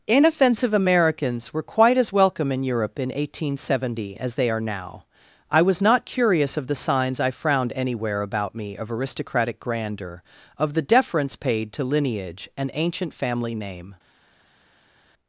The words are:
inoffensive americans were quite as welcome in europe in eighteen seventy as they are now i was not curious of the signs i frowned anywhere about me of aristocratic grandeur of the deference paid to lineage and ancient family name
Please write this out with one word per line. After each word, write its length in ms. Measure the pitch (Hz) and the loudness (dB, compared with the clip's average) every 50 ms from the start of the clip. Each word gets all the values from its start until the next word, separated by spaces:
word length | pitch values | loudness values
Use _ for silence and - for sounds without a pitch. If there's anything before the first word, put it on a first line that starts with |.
| _ | _
inoffensive 640 | - 220 277 294 330 - - 269 247 240 - 254 220 214 | 4 4 6 6 6 6 4 4 4 4 2 0 2 2
americans 800 | 202 190 180 180 175 170 160 151 - 147 123 123 117 - - - | 2 4 4 4 4 4 4 2 0 -2 -2 -2 -4 -8 -6 -6
were 80 | 156 | -6
quite 340 | - - - 220 220 240 254 | -8 -4 4 6 6 6 6
as 160 | 262 240 - | 4 0 2
welcome 400 | 196 196 190 190 185 - 151 139 | 4 4 4 4 4 0 -2 -2
in 120 | 135 131 135 | 0 -2 -2
europe 340 | 131 123 117 110 104 _ | 0 0 0 0 -2 _
in 140 | - 127 131 | -4 -6 -4
eighteen 440 | - 143 151 147 - - 160 143 139 | -2 -4 -4 -6 -4 -6 -4 -4 -4
seventy 640 | 135 - - 147 123 131 120 120 113 107 98 98 - | -6 -2 -2 -2 0 0 -4 -4 -4 -6 -6 -8 -6
as 140 | 123 127 - | -6 -6 -2
they 160 | - 127 117 | 0 0 0
are 120 | 113 110 | 0 0
now 440 | 113 110 104 95 92 92 92 95 _ _ _ _ _ _ _ _ _ _ | -2 -4 -4 -6 -8 -10 -14 -16 _ _ _ _ _ _ _ _ _ _
i 100 | 143 156 | 4 4
was 180 | 175 185 180 - | 4 4 2 2
not 280 | 196 208 240 240 _ | 4 4 4 2 _
curious 500 | - - 254 247 220 190 156 143 135 - | -4 -2 0 2 2 4 2 2 0 -2
of 80 | 151 131 | -6 -4
the 80 | 127 147 | -4 -6
signs 460 | - - - 143 131 127 131 131 127 | -4 -2 0 0 2 0 0 -2 -2
i 100 | 135 131 | -2 -2
frowned 420 | 131 - - 156 143 135 127 120 - | -2 -2 0 0 2 2 0 -2 -2
anywhere 480 | 131 131 127 123 107 110 107 104 104 104 | -2 -2 -2 -2 -2 -2 -2 -2 -2 -2
about 320 | 101 107 107 104 95 - | -2 -2 -2 -2 -2 -6
me 200 | 117 107 101 98 | -8 -8 -8 -8
of 160 | - 110 107 | -8 -8 -6
aristocratic 680 | 117 113 131 131 - - 139 - - 127 117 120 110 _ | -4 -6 -6 -6 -6 -8 -10 0 0 0 0 0 -2 _
grandeur 640 | - 127 117 117 110 104 104 98 98 90 87 87 _ _ - - - _ _ | -6 -4 -4 -2 -2 -4 -6 -6 -8 -10 -12 -14 _ _ -20 -20 -20 _ _
of 160 | - 147 151 147 | -2 -2 0 0
the 80 | 160 | -2
deference 540 | 139 - 220 254 262 - - 156 143 135 - | 2 4 4 4 4 2 0 -2 0 -2 -6
paid 360 | _ - 139 117 110 110 107 - | _ -2 0 0 0 -2 -4 -4
to 100 | - 131 | -4 -2
lineage 680 | 127 143 151 147 131 113 101 92 90 87 - - - _ | 0 0 0 0 0 -2 -4 -6 -8 -10 -12 -14 -14 _
and 140 | - 135 131 - | -6 -6 -4 -2
ancient 400 | 147 160 175 170 - 185 151 - | -2 -2 -2 -2 -4 -6 -6 -4
family 400 | - 143 123 120 120 117 117 117 | -4 -4 -2 -2 -2 -2 -4 -4
name 400 | 110 107 98 92 90 87 98 95 _ _ _ _ _ _ _ _ _ _ _ _ _ _ _ _ _ _ _ _ _ _ _ _ _ _ | -6 -6 -8 -10 -12 -14 -16 -18 _ _ _ _ _ _ _ _ _ _ _ _ _ _ _ _ _ _ _ _ _ _ _ _ _ _